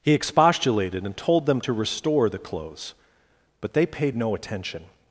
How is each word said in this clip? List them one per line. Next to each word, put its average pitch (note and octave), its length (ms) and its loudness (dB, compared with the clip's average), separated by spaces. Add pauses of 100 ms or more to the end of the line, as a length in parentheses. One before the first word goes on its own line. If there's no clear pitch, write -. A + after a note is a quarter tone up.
He D3+ 120 4
expostulated G#2+ 920 2
and G2 100 -8
told E3+ 300 2
them C#3 160 2
to B2 140 -4
restore A2+ 560 0
the F#2 100 -4
clothes, - 560 -10 (640)
but - 120 -6
they D#3+ 140 4
paid C#3+ 300 -2
no A2+ 200 0
attention. F#2 500 -8 (260)